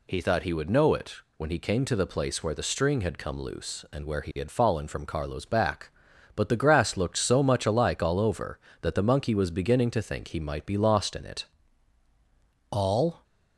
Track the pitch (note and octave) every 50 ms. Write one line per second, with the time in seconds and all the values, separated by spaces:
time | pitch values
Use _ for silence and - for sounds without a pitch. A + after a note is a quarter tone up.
0 | _ - - F2+ - G2+ F2+ E2+ - F#2 E2 D#2 D2+ D#2 A2 C#3 D#3 C#3 E2+ C2
1 | - - - - _ _ _ _ F#2 E2+ F2 E2 - - G#2 B2 C#3 - B2+ F#2+
2 | F2 - - F2 D2 C2+ - - - D#2+ D2+ - D2+ - - - C3+ C#3+ D3 B2+
3 | F#2+ F2 D2 - - D2 C#2 C#2 C2+ A#1 G1+ - - - - - - _ - D2+
4 | D2 D2 D2+ D2 - D#2+ - - C2+ - - - E2+ E2 E2+ D2+ D2 D#2 - D2
5 | D2 - - D#2 C#2+ C#2+ C2 D2+ - - A2 A2+ G2+ D2 - - - - _ _
6 | _ _ - - - _ - - G#2 - A#2+ G#2+ C3 D3 D#3 C#3 A2 - - G2
7 | F2+ E2 - - - - B2 C3+ C#3+ C3+ B2+ A#2+ - A2 G#2+ A#2+ A#2+ F#2 D#2+ -
8 | F2 D#2+ F2 F#2+ A2 A2 F2 - - - C2 _ _ - - _ - E2 - G2
9 | F#2+ A2+ B2+ C#3+ - - A2 G2 F#2+ F2 E2 F#2+ F2+ G#2+ A#2+ C3 A#2+ A#2 - A#2
10 | - - C#2 A#1+ - - - E2+ D#2 D2 C#2+ D2+ - - G2+ G2+ G#2 A2 G#2+ G#2
11 | - - - - - - - - - _ _ _ _ _ _ _ _ _ _ _
12 | _ _ _ _ _ _ _ _ _ _ _ _ _ _ - G#2 F#2+ F#2+ G2 A#2
13 | D3+ E3+ E3 - _ _ _ _ _ _ _